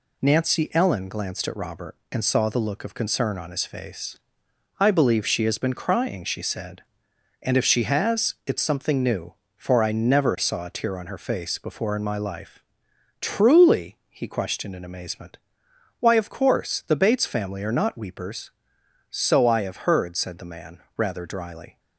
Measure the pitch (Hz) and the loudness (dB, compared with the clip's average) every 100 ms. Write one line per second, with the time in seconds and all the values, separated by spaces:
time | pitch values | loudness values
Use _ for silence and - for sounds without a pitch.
0 | _ _ 139 156 - - 151 170 185 107 | _ _ 2 2 2 -2 0 2 2 2
1 | 92 107 98 92 - 107 90 82 85 - | -2 -4 -4 -4 -6 -6 -8 -8 -12 -12
2 | _ 117 - 123 110 120 107 98 - - | _ -4 0 2 2 0 -2 -4 -10 -6
3 | 107 - 113 95 85 90 - 92 90 - | -4 0 -2 -2 -8 -8 -8 -10 -12 -12
4 | - - _ _ _ _ _ _ 208 175 | -14 -14 _ _ _ _ _ _ 2 4
5 | 127 113 - - 110 110 127 127 - 208 | 4 4 0 0 0 0 -2 -2 0 0
6 | 262 98 87 - - - 90 92 _ _ | 0 -6 -8 -6 -6 -6 -10 -14 _ _
7 | _ _ _ _ - 127 - 123 107 143 | _ _ _ _ 0 0 2 0 2 0
8 | 214 226 - - - - - 139 - 139 | 0 -2 -4 -6 -6 -4 -2 -2 0 0
9 | 127 98 85 _ _ _ - 123 110 110 | 0 -2 -6 _ _ _ 2 2 4 2
10 | 117 139 135 90 - 95 90 - 107 92 | 4 4 4 0 -2 -4 -6 -6 -6 -6
11 | 87 95 - 104 85 - 95 - 107 104 | -8 -10 -6 -6 -4 -8 -8 -6 -4 -2
12 | 104 104 104 85 85 - _ _ _ _ | -2 -2 -4 -6 -14 -20 _ _ _ _
13 | _ _ - - 220 330 349 101 87 _ | _ _ -8 4 8 10 8 6 0 _
14 | _ - 110 - 95 - 101 92 90 90 | _ -10 -6 -4 -4 -4 -6 -8 -8 -10
15 | 90 - 85 - _ _ _ _ _ _ | -10 -10 -12 -18 _ _ _ _ _ _
16 | 233 226 208 - 269 - - - _ 139 | 4 4 0 0 2 2 -2 -8 _ 2
17 | 196 254 - 120 95 98 104 123 214 - | 4 2 0 -2 -4 -4 -2 0 -2 -4
18 | 98 - 95 110 - _ _ _ _ _ | -10 -8 -10 -10 -14 _ _ _ _ _
19 | _ - - 147 120 113 95 - - 156 | _ -6 2 4 6 4 0 -4 0 2
20 | 87 85 - 87 87 85 85 85 _ - | 0 -4 -6 -8 -12 -12 -14 -18 _ -2
21 | 104 90 87 95 87 82 87 _ _ | -2 -2 -8 -8 -8 -12 -16 _ _